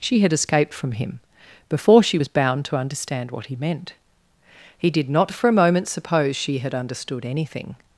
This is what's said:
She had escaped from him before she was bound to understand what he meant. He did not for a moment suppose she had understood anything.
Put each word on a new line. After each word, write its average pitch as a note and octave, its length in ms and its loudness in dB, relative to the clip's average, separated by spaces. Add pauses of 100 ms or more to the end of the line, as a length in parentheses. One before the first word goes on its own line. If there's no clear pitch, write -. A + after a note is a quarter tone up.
She B3 180 0
had F#3+ 140 4
escaped D3+ 400 2
from C3 200 -6
him A2 260 -8 (500)
before G#3 340 6
she F3+ 160 0
was C#3+ 120 0
bound C3+ 380 0
to D3 100 -4
understand C3 560 -6
what B2 140 -10
he B2+ 100 -10
meant. E3 380 -6 (800)
He F3 140 0
did C#3+ 200 -2
not E3 220 2
for - 160 0
a A#3 40 4
moment F3+ 360 4
suppose D3 480 -2
she C#3 220 -4
had C3 140 -4
understood B2 520 -8
anything. C#3+ 500 -6 (220)